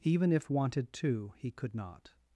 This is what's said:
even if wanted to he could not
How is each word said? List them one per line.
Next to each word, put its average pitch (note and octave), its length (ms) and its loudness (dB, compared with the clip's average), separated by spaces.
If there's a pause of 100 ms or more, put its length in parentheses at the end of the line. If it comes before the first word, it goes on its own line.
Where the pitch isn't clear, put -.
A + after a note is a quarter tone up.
even F3 280 4
if D#3 180 2
wanted C#3 440 0
to A2 440 -2
he B2 140 -6
could A2+ 240 -8
not F#2+ 360 -8 (240)